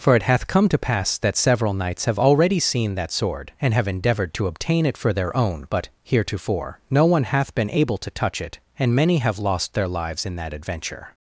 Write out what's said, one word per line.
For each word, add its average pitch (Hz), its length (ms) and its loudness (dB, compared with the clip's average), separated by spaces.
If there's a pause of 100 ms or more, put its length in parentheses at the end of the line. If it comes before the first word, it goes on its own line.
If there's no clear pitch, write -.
For 131 140 6
it 110 80 4
hath 127 240 2
come 202 220 4
to 143 100 2
pass 101 400 -2
that 104 180 0
several 113 380 2
knights 90 300 -4
have 110 120 0
already 147 420 4
seen 110 360 -2
that 90 160 -4
sword 73 400 -4 (100)
and 135 140 2
have 113 120 2
endeavored 95 460 0
to 101 140 -2
obtain 165 400 0
it 127 100 -2
for 113 160 0
their 90 240 -2
own, 92 320 0
but, 92 200 -2 (120)
heretofore, 104 800 -2 (100)
no 143 160 4
one 165 200 4
hath 135 280 -2
been 107 160 -2
able 135 300 0
to - 100 -10
touch - 320 -4
it, - 160 -10 (220)
and 120 160 2
many 160 240 2
have 113 180 0
lost 98 380 -2
their 98 120 0
lives 85 380 -6
in 90 120 -6
that 80 180 -6
adventure. - 580 -10 (160)